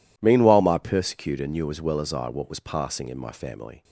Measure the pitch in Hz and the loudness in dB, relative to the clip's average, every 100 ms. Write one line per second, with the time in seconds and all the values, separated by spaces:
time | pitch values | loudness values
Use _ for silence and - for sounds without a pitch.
0 | _ _ 110 123 113 104 92 82 - 98 | _ _ 4 6 8 8 6 0 0 -2
1 | 90 - - 67 69 80 76 76 80 76 | -2 -8 -6 -6 -4 -4 -6 -4 -4 -4
2 | 71 71 62 65 - 80 - 80 67 - | -4 -6 -6 -8 -10 -12 -8 -6 -6 -8
3 | 64 65 60 - 67 52 55 - _ | -10 -10 -12 -12 -12 -12 -16 -18 _